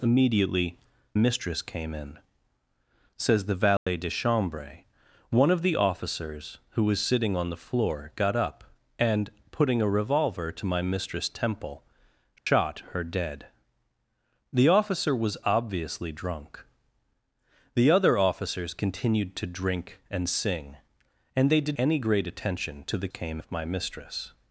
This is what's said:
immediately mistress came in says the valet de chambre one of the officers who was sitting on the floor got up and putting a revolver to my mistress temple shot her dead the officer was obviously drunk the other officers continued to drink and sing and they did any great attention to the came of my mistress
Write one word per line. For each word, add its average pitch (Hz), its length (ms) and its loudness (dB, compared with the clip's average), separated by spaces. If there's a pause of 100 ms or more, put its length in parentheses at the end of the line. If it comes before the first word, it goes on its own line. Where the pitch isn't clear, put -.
immediately 104 760 2 (340)
mistress 107 460 0
came 80 340 -8
in 73 240 -10 (960)
says 107 280 2
the 101 100 0
valet 98 420 2
de 85 120 -6
chambre 90 760 -2 (440)
one 131 220 6
of 180 100 2
the 170 160 0
officers 85 840 -2 (120)
who 110 140 0
was 104 160 2
sitting 113 360 0
on 87 140 -2
the 85 60 -4
floor 80 600 -4
got 101 180 0
up 107 300 -4 (340)
and 107 320 2 (200)
putting 127 320 2
a 104 80 2
revolver 104 600 0
to - 140 -10
my 90 160 0
mistress 90 480 -2
temple 98 560 -6 (500)
shot 85 480 0 (100)
her 90 120 -4
dead 82 440 -4 (1040)
the 127 160 6
officer 180 460 2
was 113 300 0
obviously 98 680 -2
drunk 76 520 -8 (1120)
the 123 160 6
other 175 260 6
officers 92 560 0
continued 104 640 0
to - 100 -4
drink 90 640 -4
and 90 200 -2
sing 73 460 -4 (600)
and 135 140 4
they 156 100 4
did 147 180 -4
any 147 220 2
great 107 280 2
attention 82 580 -6
to - 120 -4
the 90 120 -4
came 80 340 -6
of - 160 -10
my 82 120 -4
mistress - 680 -8 (180)